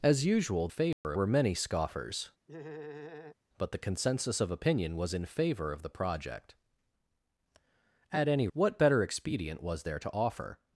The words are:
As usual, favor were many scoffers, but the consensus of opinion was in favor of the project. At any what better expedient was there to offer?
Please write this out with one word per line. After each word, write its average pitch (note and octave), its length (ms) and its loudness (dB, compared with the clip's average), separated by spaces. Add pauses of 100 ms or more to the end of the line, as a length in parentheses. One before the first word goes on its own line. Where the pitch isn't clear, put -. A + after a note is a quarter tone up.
As C#3+ 220 4
usual, D#3+ 420 2
favor D3+ 460 -2
were G2 120 2
many A2+ 300 4
scoffers, - 760 -4 (1300)
but F#2 140 -2
the - 60 -4
consensus B2 600 0
of F#2 100 2
opinion F2+ 460 0
was F2 160 -2
in F2+ 140 -2
favor A#2 460 -2
of D2+ 100 -8
the D#2+ 80 -8
project. D#2 640 -6 (1600)
At D3+ 180 2
any C#3 240 4
what F#3+ 260 2
better C#3 240 6
expedient F2+ 600 -4
was E2 200 -4
there D2+ 160 -4
to - 120 -6
offer? - 480 -4 (160)